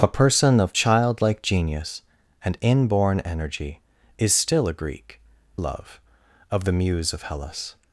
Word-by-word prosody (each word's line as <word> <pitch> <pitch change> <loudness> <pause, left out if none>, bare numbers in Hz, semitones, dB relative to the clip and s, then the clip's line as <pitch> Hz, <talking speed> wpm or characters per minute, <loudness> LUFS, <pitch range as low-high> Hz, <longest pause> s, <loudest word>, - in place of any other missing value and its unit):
A - - +8
person 135 -1 +5
of 95 -2 0
childlike 110 -1 +2
genius 80 -6 -3 0.4
and 90 - -3
inborn 105 -6 +2
energy 80 -2 -8 0.4
is 110 -2 +2
still 160 +6 +3
a - - -3
Greek, 75 -5 -11 0.3
love - - -9 0.5
of 100 -2 -2
the 95 - 0
Muse 90 -3 -1
of - - -11
Hellas. 75 -1 -9
95 Hz, 135 wpm, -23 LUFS, 80-115 Hz, 0.5 s, A